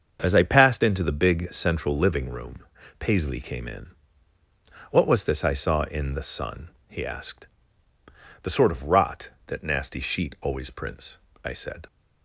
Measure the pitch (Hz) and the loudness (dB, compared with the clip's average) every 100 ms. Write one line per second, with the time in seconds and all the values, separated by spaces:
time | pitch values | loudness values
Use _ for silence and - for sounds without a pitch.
0 | _ - 92 92 87 139 135 120 113 95 | _ -2 4 4 6 6 6 4 0 2
1 | 78 73 92 85 87 - 90 82 73 71 | 0 2 2 2 -2 -2 0 0 0 2
2 | 92 73 62 60 60 64 - _ - _ | 2 0 -4 -8 -10 -14 -20 _ -20 _
3 | - 101 73 60 - 62 58 50 53 _ | 0 0 0 -6 -6 -8 -8 -12 -14 _
4 | _ _ _ _ _ _ - - - 160 | _ _ _ _ _ _ -20 -20 2 2
5 | 185 120 - 76 80 71 - 78 67 76 | 4 2 2 0 0 0 0 0 0 -4
6 | 69 67 - - 60 - 80 _ _ - | -4 -4 -4 -4 -6 -10 -18 _ _ -8
7 | 64 58 - - - _ _ _ _ _ | -8 -8 -10 -14 -20 _ _ _ _ _
8 | - - - - - - 117 65 69 92 | -20 -20 -20 -10 -4 4 4 2 4 4
9 | 62 - - _ - 69 80 71 67 65 | 4 -4 -16 _ -10 -10 -4 -4 -4 -6
10 | - - 76 - 69 67 65 - 53 - | -4 -4 -4 -4 -6 -4 -8 -8 -10 -8
11 | - - _ _ - - - - - _ | -12 -12 _ _ -10 -8 -8 -12 -18 _
12 | _ _ | _ _